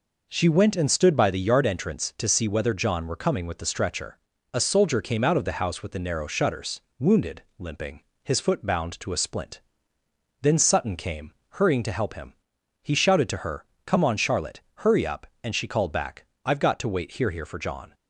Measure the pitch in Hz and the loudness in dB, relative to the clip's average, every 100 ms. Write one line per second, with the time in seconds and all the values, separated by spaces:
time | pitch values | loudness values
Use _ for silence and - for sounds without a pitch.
0 | _ _ _ - 170 160 214 190 143 - | _ _ _ 2 4 6 4 4 0 6
1 | 185 135 104 95 95 127 127 90 87 71 | 6 6 2 2 4 4 4 -2 -6 -6
2 | - - 110 - 110 104 113 95 110 85 | -10 -4 -2 0 0 0 0 0 -2 -2
3 | 82 82 175 120 85 82 80 - 95 - | -4 -4 -2 -2 -4 -6 -6 -2 -2 -2
4 | 64 - _ _ _ 123 - 196 190 117 | -12 -16 _ _ _ -4 2 2 2 0
5 | - 110 131 170 92 - 92 - 101 92 | 0 0 2 2 -2 -2 -4 -4 -8 -6
6 | 90 80 76 - 135 80 - - _ _ | -4 -4 -4 -2 -2 -2 -10 -12 _ _
7 | 143 214 82 - _ _ 85 76 73 71 | 4 4 2 -10 _ _ -12 -8 -10 -10
8 | _ _ - 131 - 185 101 87 82 - | _ _ -2 -2 0 -2 0 -2 -2 -8
9 | - 87 - - - - _ _ _ _ | -6 -4 -4 -6 -10 -16 _ _ _ _
10 | _ _ _ _ 143 160 - 190 117 90 | _ _ _ _ 2 4 2 2 0 -6
11 | 95 78 76 _ _ - 190 131 113 104 | -6 -8 -12 _ _ 0 2 2 -2 -4
12 | 104 - 65 _ _ _ _ _ - 147 | -4 -6 -16 _ _ _ _ _ -2 2
13 | - 190 110 98 87 76 _ _ - 196 | 4 4 2 -4 -6 -8 _ _ 0 2
14 | 147 107 - 117 76 - _ - 214 208 | 2 2 0 0 -2 -12 _ -2 2 2
15 | 78 73 - _ 117 - 113 120 90 76 | 2 -6 -12 _ -6 -6 -4 -2 0 -2
16 | 69 - _ _ - 143 156 - 120 92 | -4 -10 _ _ -4 0 0 0 -2 -4
17 | 80 - 117 82 76 85 87 67 - _ | -4 -2 -4 -2 -10 -8 -6 -8 -14 _